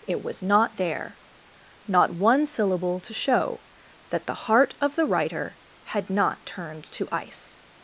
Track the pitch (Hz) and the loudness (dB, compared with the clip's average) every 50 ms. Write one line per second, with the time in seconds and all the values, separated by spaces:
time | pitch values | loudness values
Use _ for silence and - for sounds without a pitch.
0 | - - 180 143 - 160 - - 180 190 202 208 226 - - - 185 170 147 - | -4 -4 -4 -4 -4 -6 -6 -4 0 4 4 4 4 2 0 -2 -2 -2 -2 -4
1 | - - - - - - - - - - - - - - - - - 208 190 180 | -8 -10 -12 -18 -20 -20 -20 -20 -20 -20 -20 -20 -20 -20 -20 -16 -6 2 4 4
2 | 160 - 175 165 190 220 247 285 302 294 - - 214 190 185 175 180 180 180 185 | 4 4 2 2 4 4 4 4 2 0 0 0 2 2 2 0 0 -2 -2 -4
3 | - - 220 - - - 247 190 - - - - - - - - - - - - | -6 -8 -8 -4 0 2 2 2 2 0 -4 -8 -10 -20 -20 -20 -20 -20 -20 -20
4 | - - - 175 - - 156 - - - 220 240 277 - - - 285 285 285 330 | -8 -4 -4 -4 -2 -4 -6 -6 0 4 4 4 4 4 2 -2 -2 0 2 0
5 | 320 247 185 170 156 160 175 151 147 - - - - - - - - - - 208 | 0 2 2 0 0 -2 -4 -6 -8 -8 -10 -16 -20 -20 -20 -20 -14 -4 -4 -4
6 | 190 - 190 202 190 156 - - - - - - 175 156 156 156 151 - - - | -2 0 2 2 2 2 0 -4 -12 -12 -10 -10 -10 -10 -10 -12 -10 -10 -6 -6
7 | - - 170 160 - - - - - - - - - - - - | -4 -4 -4 -6 -6 -6 -8 -6 -6 -6 -6 -8 -10 -12 -20 -20